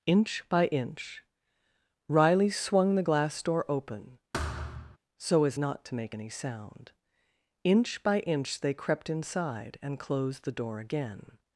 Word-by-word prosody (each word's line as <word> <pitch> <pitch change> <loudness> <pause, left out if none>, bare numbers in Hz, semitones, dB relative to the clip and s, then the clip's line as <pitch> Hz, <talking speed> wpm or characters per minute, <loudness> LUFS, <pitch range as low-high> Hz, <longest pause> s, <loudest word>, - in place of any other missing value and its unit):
Inch 205 +7 +4
by 175 -1 +5
inch 135 -6 -5 0.9
Riley 165 +6 +7
swung 195 -1 +3
the 190 - +3
glass 150 -3 +1
door 165 -1 0
open, 125 -4 -5 1.0
so 160 -3 +4
as 140 0 0
not 145 0 -3
to 130 - -7
make 110 -2 -6
any 110 0 -9
sound. 110 -3 -10 0.7
Inch 210 +6 +4
by 205 0 +3
inch 150 -7 -2
they 145 -2 0
crept 155 +3 -3
inside 160 - -4
and 140 -1 -6
closed 135 -1 -3
the 140 - -4
door 115 -3 -6
again. 110 -2 -7
145 Hz, 140 wpm, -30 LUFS, 125-170 Hz, 1.0 s, Riley